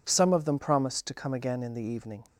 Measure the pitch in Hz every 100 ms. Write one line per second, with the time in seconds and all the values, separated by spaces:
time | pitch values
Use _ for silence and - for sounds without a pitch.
0 | - - 185 180 151 143 - 143 131 -
1 | - - 139 131 127 123 120 117 110 117
2 | 110 104 117